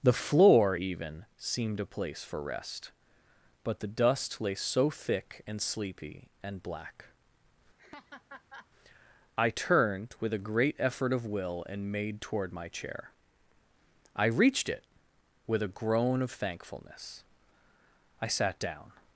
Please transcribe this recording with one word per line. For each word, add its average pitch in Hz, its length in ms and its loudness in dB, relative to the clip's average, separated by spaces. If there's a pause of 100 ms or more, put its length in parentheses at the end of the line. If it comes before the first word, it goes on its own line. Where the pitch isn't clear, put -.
The 123 100 8
floor, 131 600 8
even, 85 520 -4 (120)
seemed 107 440 -2
a 101 40 -2
place 90 380 -6
for - 180 -6
rest; - 520 -8 (720)
but 110 160 -2
the 107 60 -4
dust 120 520 2
lay 101 160 -2
so 131 340 2
thick - 560 -4
and 107 160 -6
sleepy 92 600 -6 (200)
and 98 220 -8
black. 80 440 -10 (2250)
I 117 120 2
turned, 113 720 2
with 110 140 0
a 107 120 -4
great 117 320 2
effort 127 360 0
of 120 120 -2
will, 92 440 -2
and 101 240 -4
made 107 280 -4
toward 95 320 -4
my 87 160 -8
chair. - 440 -10 (1040)
I 104 100 2
reached 131 460 4
it, - 140 -6 (600)
with 110 140 2
a 104 60 0
groan 117 560 2
of 127 80 -4
thankfulness. - 920 -10 (960)
I 113 80 -4
sat 98 320 -2
down. 78 340 -6 (240)